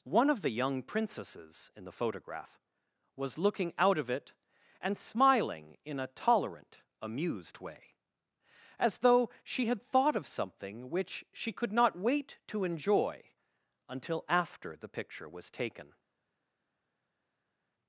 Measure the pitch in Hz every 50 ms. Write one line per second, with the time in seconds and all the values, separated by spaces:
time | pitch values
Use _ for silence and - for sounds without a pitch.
0 | _ 127 151 220 269 285 294 214 165 139 110 113 127 139 135 131 123 - - 220
1 | 220 202 - - 98 - - 92 82 80 78 - - - _ 107 92 90 - -
2 | 120 113 101 95 _ - 80 80 - - - _ _ _ _ _ _ _ _ _
3 | _ _ _ 135 135 135 - 156 180 202 208 - 185 170 - - 175 196 190 156
4 | 127 117 123 147 _ - _ _ _ _ _ _ _ _ _ _ - 190 208 -
5 | - - - 226 262 269 269 233 160 110 87 78 76 78 78 _ _ 147 147 135
6 | 131 - _ - - 240 240 202 139 101 85 76 - _ - - _ _ _ _
7 | 117 107 113 131 170 180 123 95 82 - - - 92 85 76 - - - _ _
8 | _ _ _ _ _ _ _ _ _ _ _ - - - - - - 226 - -
9 | - 247 247 247 247 - - - _ - - - 247 214 247 202 - _ - 254
10 | 269 302 262 208 143 - - - 101 92 _ _ 98 98 104 117 127 127 151 185
11 | 190 - - - - _ _ - - 233 - - 240 202 202 233 240 214 - 180
12 | 185 233 285 294 277 - - _ _ - - 214 190 175 170 156 143 196 208 175
13 | 113 87 76 - - _ _ _ _ _ _ _ _ _ _ _ _ - 131 131
14 | - - 165 160 - - 180 175 175 - - - - 85 78 - 110 104 - -
15 | 104 _ - - 85 76 82 90 85 - - - 127 113 - - 76 71 _ _
16 | _ _ _ _ _ _ _ _ _ _ _ _ _ _ _ _ _ _ _ _
17 | _ _ _ _ _ _ _ _ _ _ _ _ _ _ _ _ _